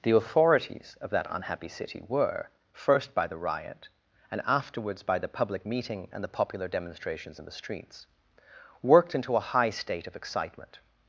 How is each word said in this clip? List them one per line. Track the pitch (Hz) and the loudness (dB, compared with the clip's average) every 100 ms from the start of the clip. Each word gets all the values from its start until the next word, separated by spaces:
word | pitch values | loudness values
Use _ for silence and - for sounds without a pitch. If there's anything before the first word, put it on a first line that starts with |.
The | 117 | 6
authorities | 110 - 160 165 143 - - - - | 4 6 4 6 6 2 -14 -18 -14
of | 98 | -2
that | 95 87 | -2 0
unhappy | 90 90 85 80 | -6 -4 -8 -8
city | - - - 95 | -10 -10 -10 -4
were, | 135 123 - - _ _ | 0 0 -2 -10 _ _
first | - - 139 - | -4 4 4 4
by | - 85 | -2 -2
the | 82 | -2
riot, | 85 78 78 - - _ _ _ _ | -2 -4 -6 -14 -18 _ _ _ _
and | 104 - | -6 0
afterwards | 139 - - 107 98 | 0 0 -6 -6 -4
by | - 92 | -2 -2
the | 90 | -2
public | - 110 95 | -2 -2 -2
meeting | 104 123 - 104 90 | -4 -6 -4 -8 -10
and | 104 | -10
the | 98 | -8
popular | - 101 98 92 | -2 -2 -2 -4
demonstrations | 92 87 82 90 82 - 78 | -4 -6 -10 -8 -8 -10 -14
in | |
the | 78 - | -14 -14
streets, | - 104 - - - _ _ _ - - - - | -10 -10 -12 -20 -20 _ _ _ -20 -20 -20 -8
worked | 127 165 175 | 8 8 8
into | 139 127 113 | -4 0 0
a | - | 2
high | 127 117 | 2 2
state | - - 87 87 | -2 -6 -6 -6
of | 85 | -14
excitement. | - - 82 - - - _ _ | -6 -4 -6 -10 -20 -20 _ _